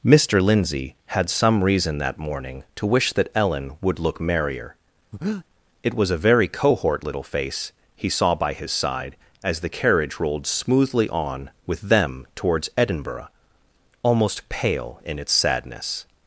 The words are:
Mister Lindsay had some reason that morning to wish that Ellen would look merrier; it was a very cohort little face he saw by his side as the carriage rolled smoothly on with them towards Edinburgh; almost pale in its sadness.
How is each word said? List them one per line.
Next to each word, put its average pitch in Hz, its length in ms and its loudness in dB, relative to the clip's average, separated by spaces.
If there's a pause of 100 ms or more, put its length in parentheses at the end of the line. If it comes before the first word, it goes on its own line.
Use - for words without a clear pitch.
Mister 120 380 6
Lindsay 92 540 2 (120)
had 92 220 -2
some 113 340 2
reason 87 360 2
that 67 180 -2
morning 67 460 -8 (120)
to - 120 -4
wish 123 260 2
that - 220 0
Ellen 73 460 0
would 92 180 0
look 80 200 -2
merrier; 78 560 -2 (1040)
it 120 120 -2
was 98 180 0
a 85 160 0
very 117 220 6
cohort 80 560 0
little 69 200 -6
face - 480 -6 (240)
he - 140 -4
saw 90 240 2
by 78 220 -2
his 73 180 -10
side 65 420 -4 (280)
as 85 160 -2
the 85 100 -4
carriage 85 500 0
rolled 76 280 -2
smoothly 127 640 2
on 69 400 -6 (160)
with - 160 -4
them 85 420 2 (100)
towards 82 440 -2
Edinburgh; 67 500 -2 (720)
almost 113 480 2
pale 67 560 -4
in - 140 -6
its 71 140 -4
sadness. - 760 -4 (200)